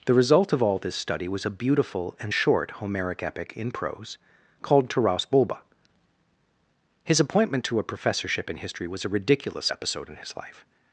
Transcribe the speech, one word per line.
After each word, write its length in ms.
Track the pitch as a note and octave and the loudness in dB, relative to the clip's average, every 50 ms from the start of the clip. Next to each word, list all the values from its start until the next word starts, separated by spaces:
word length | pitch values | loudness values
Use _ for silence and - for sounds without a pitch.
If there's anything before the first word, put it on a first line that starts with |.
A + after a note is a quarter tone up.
| _ | _
The 60 | - B2 | 4 4
result 360 | B2 B2 A#2+ D3+ E3+ G3 - | 4 6 6 6 4 6 2
of 120 | E3 C3 A#2+ | 2 2 2
all 160 | G#2 G2 F#2+ | 2 2 0
this 160 | - F#2 - | -2 -6 -6
study 320 | - - - E2+ D#2 F2 | -6 -4 -4 -4 -4 -4
was 180 | F2+ G2 G2 - | -4 -4 -4 -4
a 60 | G#2+ | -6
beautiful 640 | G2+ F2+ A#2 C3 C#3+ C#3+ C3+ - - F#2 F2 F2 - _ | -6 -2 0 2 2 2 2 0 -4 -6 -6 -6 -8 _
and 140 | - G#2 | -6 -4
short 400 | G2+ - - D#3 B2 E2 D2+ - | -2 0 2 4 2 2 0 -4
Homeric 500 | - - G#2+ G2+ G2 G2 F#2 F2+ F2 - | -8 -8 -6 -4 -4 -2 -2 -4 -4 -4
epic 300 | - E2 - - E2+ - - | -6 -6 -6 -8 -10 -10 -8
in 160 | A2 A2 B2 | -8 -6 -6
prose, 460 | - - F2 D2+ - - G#2+ - - _ _ _ _ _ _ _ _ _ | -6 -4 -6 -6 -6 -8 -12 -16 -16 _ _ _ _ _ _ _ _ _
called 300 | - - D3 C#3 C3 A#2 | 2 6 6 6 6 4
Taras 340 | - C3+ A2+ G2+ F2+ F#2 - | 0 2 2 4 2 0 0
Bulba. 360 | _ - C#3 A#2+ - - - _ _ _ _ _ _ _ _ _ _ _ _ _ _ _ _ _ _ _ _ _ _ _ _ _ _ _ _ | _ 4 4 4 4 0 -10 _ _ _ _ _ _ _ _ _ _ _ _ _ _ _ _ _ _ _ _ _ _ _ _ _ _ _ _
His 180 | _ - D#3+ - | _ 0 2 2
appointment 440 | C#3+ - - G3 A3+ - C3+ C3 - | 2 2 4 2 2 2 0 -4 -2
to 140 | - A#2 A2 | 0 -2 -2
a 40 | |
professorship 680 | G2 - G#2 - - A2+ G#2 - - F#2+ - - - - | -2 -2 -8 -2 -2 -2 0 0 -4 -4 -4 -4 -4 -6
in 60 | F2 | -8
history 300 | E2+ - F#2 - - F2+ | -8 -8 -12 -8 -8 -8
was 180 | E2+ F#2 F#2+ - | -6 -6 -6 -4
a 140 | G2+ F#2+ G#2 | -2 -2 -2
ridiculous 540 | F#2+ G2+ C#3+ - - - - D2+ - - | 4 4 2 4 2 -8 -8 -4 -4 -4
episode 380 | - - - - - - C#2 - | -4 -4 -6 -6 -6 -6 -10 -12
in 80 | D2+ | -14
his 200 | - - - - | -16 -16 -12 -12
life. 300 | - - - - - - _ _ _ _ _ | -12 -14 -14 -20 -20 -20 _ _ _ _ _